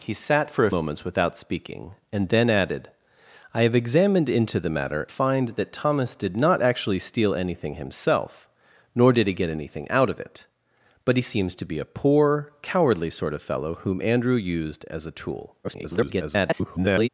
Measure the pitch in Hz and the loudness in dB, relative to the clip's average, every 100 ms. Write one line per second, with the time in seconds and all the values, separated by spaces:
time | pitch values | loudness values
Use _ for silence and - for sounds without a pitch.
0 | - 107 - 151 151 - 110 87 78 76 | -6 -8 0 0 2 2 2 2 -2 -6
1 | 92 92 85 - - 87 - 50 76 98 | -4 0 0 -2 -8 -8 -8 -14 -16 -18
2 | _ 104 92 113 120 104 85 69 - _ | _ -4 2 4 4 4 2 -2 -8 _
3 | _ _ - - - 117 117 123 117 143 | _ _ -20 -20 -8 2 4 4 2 4
4 | 202 185 131 117 110 104 82 76 69 76 | 4 4 2 2 2 0 0 -2 -2 -4
5 | - - 131 135 120 107 98 - 151 147 | -6 -2 0 0 -2 -4 -6 -4 -2 0
6 | 123 - 98 98 151 185 123 120 - 92 | -4 -4 -4 0 2 4 2 0 -2 -2
7 | - 117 104 87 90 85 78 73 67 - | -2 0 0 0 -2 -4 -8 -8 -10 -4
8 | - 113 50 - _ _ _ _ _ 120 | 0 0 -2 -14 _ _ _ _ _ 4
9 | 123 117 101 90 87 78 71 78 71 123 | 6 6 2 0 -2 -2 -6 -10 -2 0
10 | 120 - - - - _ _ _ _ _ | 0 -2 -10 -14 -20 _ _ _ _ _
11 | - 127 120 110 92 - 85 76 - - | 0 0 0 -2 -2 -4 -8 -6 -8 0
12 | 143 147 147 147 147 _ - 185 151 92 | 2 4 4 0 -4 _ -2 2 2 2
13 | 82 - 80 73 - 67 78 85 101 92 | -2 -4 -4 -4 -4 -4 -4 -4 -2 -2
14 | 107 123 120 123 92 85 78 76 - 82 | 0 0 2 0 0 -2 -4 -8 -12 -10
15 | 80 - 90 67 - _ - - 78 87 | -10 -10 -10 -10 -12 _ -12 -10 -6 -4
16 | 135 98 78 101 92 - 95 82 95 95 | -2 -2 -2 0 0 -2 -4 -2 2 2
17 | 120 | 2